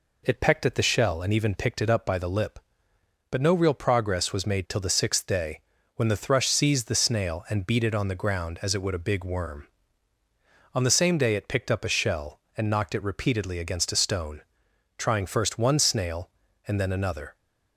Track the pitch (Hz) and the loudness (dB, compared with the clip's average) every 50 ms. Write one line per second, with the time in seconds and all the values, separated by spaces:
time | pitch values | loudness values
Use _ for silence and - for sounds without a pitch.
0 | _ _ _ _ - - 120 _ - - 156 - - 127 - - 104 - - - | _ _ _ _ -2 -2 -2 _ 4 2 2 4 0 -2 0 2 0 2 2 2
1 | 117 101 82 82 90 95 107 110 107 110 95 - - 123 - - 110 107 113 113 | 2 2 0 -2 0 0 2 2 2 0 -2 -2 -4 -4 -2 0 2 2 2 2
2 | - - 95 90 90 87 92 104 104 - _ - _ _ _ _ _ _ _ _ | 2 -2 -2 -2 -2 -2 -2 -2 -2 -2 _ -16 _ _ _ _ _ _ _ _
3 | _ _ _ _ _ _ - 131 135 160 185 175 170 160 131 _ - 139 123 120 | _ _ _ _ _ _ -2 2 2 2 4 4 4 2 2 _ 2 2 2 2
4 | 110 104 92 87 - - - 98 - 107 98 98 92 _ - 110 92 90 - - | 2 0 0 0 0 -2 -2 -2 -2 0 0 -2 -2 _ -4 -4 -2 0 0 0
5 | - 110 - - - - 104 90 82 78 76 - _ _ _ _ _ _ _ - | 0 0 0 -2 0 0 -2 -2 -2 -4 -8 -12 _ _ _ _ _ _ _ -2
6 | 120 110 107 - - - 135 131 - - - - 147 143 143 131 113 - 117 - | 0 0 0 -2 0 0 2 2 2 0 0 2 2 2 2 0 0 -2 0 0
7 | - - 120 104 95 87 80 85 - - 107 104 92 - 117 120 113 110 107 104 | 2 2 0 0 0 -2 -4 -6 -6 -2 -2 -2 0 0 0 2 2 2 0 0
8 | 101 98 95 90 - 104 98 92 85 85 85 - - 101 95 101 92 98 92 87 | 0 -2 -2 -2 -2 -2 0 0 -2 -6 -8 -6 -4 -2 -2 -2 -2 -2 -4 -2
9 | 85 110 104 92 92 92 90 90 87 78 71 71 - _ _ _ _ _ _ _ | -2 -2 -2 -2 -2 -4 -4 -4 -4 -6 -8 -14 -16 _ _ _ _ _ _ _
10 | _ _ _ _ _ _ _ _ _ _ _ _ _ _ _ 131 127 127 - - | _ _ _ _ _ _ _ _ _ _ _ _ _ _ _ 0 2 4 4 4
11 | 175 180 175 151 131 113 107 101 - - - 120 - - 120 - - 90 - - | 4 2 4 4 2 2 2 0 -2 -2 -4 -4 0 0 -2 0 0 -2 -2 0
12 | - 110 90 76 73 76 - _ _ _ _ - 110 107 107 107 104 - - 107 | 0 0 -2 -2 -6 -10 -14 _ _ _ _ -4 -2 0 0 0 -2 -2 -4 -4
13 | 98 101 95 - - 151 123 107 92 90 90 87 85 - 95 87 - - - - | -4 -4 -6 -2 -2 0 0 0 -2 -4 -6 -6 -4 -4 -2 -2 -2 -2 0 0
14 | - - 107 90 80 76 76 73 _ _ _ _ _ _ _ _ _ _ _ - | 0 0 -2 -4 -4 -6 -10 -14 _ _ _ _ _ _ _ _ _ _ _ -4
15 | - 127 113 104 95 - - 120 104 - - - 113 127 147 147 - - - 113 | -2 0 0 0 -2 -2 0 0 0 0 -2 0 2 2 4 4 2 2 0 0
16 | 90 85 82 85 95 _ _ _ _ _ _ _ _ - 107 98 95 92 92 95 | -2 -2 -4 -6 -8 _ _ _ _ _ _ _ _ -2 0 0 0 0 0 0
17 | 98 95 85 76 71 - - _ _ _ _ _ _ _ _ | 0 -2 -2 -4 -10 -14 -16 _ _ _ _ _ _ _ _